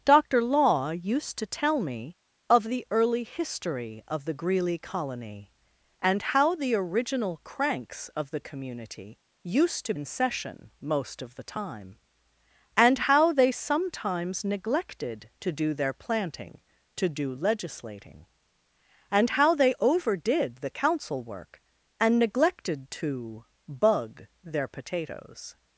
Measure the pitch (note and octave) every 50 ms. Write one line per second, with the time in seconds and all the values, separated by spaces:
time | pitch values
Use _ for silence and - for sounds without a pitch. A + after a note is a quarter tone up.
0 | _ - C#4 D4+ D4 _ C4+ A#3+ A#3 A#3+ C4+ D4 D4 A3+ E3+ C3+ C3 D3+ E3 F3
1 | E3+ G3 A#3 D4 - - - - G#3+ - - - - D4+ D#4 C#4+ F#3+ C#3 B2 A2+
2 | A#2 D3 F3+ _ _ _ _ _ _ _ A#3 A#3+ G#3 A3+ B3 B3 - _ G3+ A3+
3 | A3+ A#3 A#3 A#3+ A#3 - - - E4 - - - - F3+ D3 B2 A#2+ A2+ A2 A2
4 | _ - D#3 D3+ C#3 D#3+ D3+ C#3 D#3+ F3+ F#3+ F#3 F3+ F3 F3 E3 - - - F#3
5 | D#3 C3+ B2+ A#2+ A#2+ G#2+ G#2 G2+ G2+ _ _ _ _ _ _ _ _ _ _ _
6 | - F#3 F#3+ G3+ - - - C4+ C#4+ D#4+ F4+ D#4+ C#4+ B3+ A#3+ G3+ F#3 E3+ E3+ A3
7 | B3 - C4+ B3+ A3+ F#3+ E3+ - _ - - - C#4 D4 A#3+ C3 A#2 - - -
8 | - - _ D3+ D3+ C#3 - D3 _ - - C3+ C3+ C3 A#2+ A#2+ A2+ G#2+ - -
9 | G2 G#2 A2+ _ _ _ _ _ _ F3 F3 C4 E4+ E4+ - - - - G3 D3
10 | D3 - - - B3+ B3+ - - - B2+ - - - - _ _ - D3 D#3 C#3+
11 | B2+ - - - C3+ A#2+ _ - B2+ - - G#3+ G#3 F3+ B2 G#2+ G2 F#2 G#2 _
12 | _ _ _ _ _ _ _ _ _ _ _ _ _ _ _ - A#3 B3 C4 B3+
13 | - - C#4 D4 D#4+ E4+ D#4 C4+ B3+ C4 B3 - - - D4 D#4 F#4 F4+ - -
14 | - G#3 F3+ E3+ F3 F3+ F#3+ - - G3 G3+ G3 - A3 B3+ E4 - - - _
15 | C#3+ B2 A2+ A2 - - _ _ - - D#3 C#3+ D#3 D#3 D3+ C#3+ C#3+ C3+ C3 _
16 | - - A3+ A3 G3+ E3 - - G2+ - - - _ _ _ _ _ _ _ -
17 | F#3+ F3 C#3+ C#3+ C#3+ C3+ B2+ B2+ D#3+ G3+ A3+ G#3+ - A#2+ - - - A2+ G#2 G2+
18 | - E2+ D2 D#2 E2+ _ _ _ _ _ _ _ _ _ _ _ _ _ _ _
19 | _ _ G3+ G3+ A#3 A#3 - C#4 C#4+ D#4+ E4+ C#4+ C4+ A3 - _ - B3 D#4+ F4+
20 | - B3 G3+ E3+ _ G#3 C#4 E4+ F#3 B2+ A#2+ - C#3+ C3+ _ - - D4+ E4+ D4+
21 | - - D3+ C3 A#2 A#2 G#2 F#2 E2 _ - _ _ _ _ _ _ _ _ _
22 | A3 A3+ A#3 A#3 A#3 G#3+ - B3+ D4+ F4+ - - _ - D#3+ C#3 C3 _ - -
23 | - D3 C3+ B2+ A#2 A2+ A2 A2 - _ _ _ _ - C#3+ B2+ G#3 A3 G#3 D3
24 | A#2 A2 - C#2+ F#2 _ _ _ _ E3+ D3+ D3 C3+ B2+ - C#3 C3+ - - F3
25 | D#3+ - - - - - - - - - - _ _ _ _